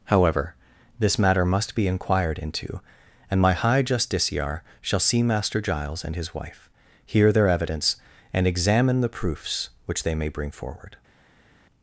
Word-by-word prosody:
However, 90 -5 +2 0.4
this 105 -1 +2
matter 95 -3 +4
must 100 +5 0
be 110 -4 +1
inquired 90 -3 -1
into, 75 0 -7 0.5
and 95 -1 +2
my 95 0 +6
High 120 +8 +2
Justiciar 125 -1 -1 0.2
shall - - -1
see 120 0 +4
Master 110 -1 0
Giles 80 -4 -4
and 80 - -7
his 85 -1 -7
wife, - - -12 0.4
hear 105 0 +5
their 105 -1 +4
evidence, 85 -4 +1 0.4
and 95 0 +1
examine 105 +8 +3
the 120 - 0
proofs 90 -9 -4 0.2
which - - -3
they 80 - -2
may 75 -1 -3
bring 75 -1 -7
forward. - - -13
95 Hz, 150 wpm, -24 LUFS, 85-110 Hz, 0.5 s, my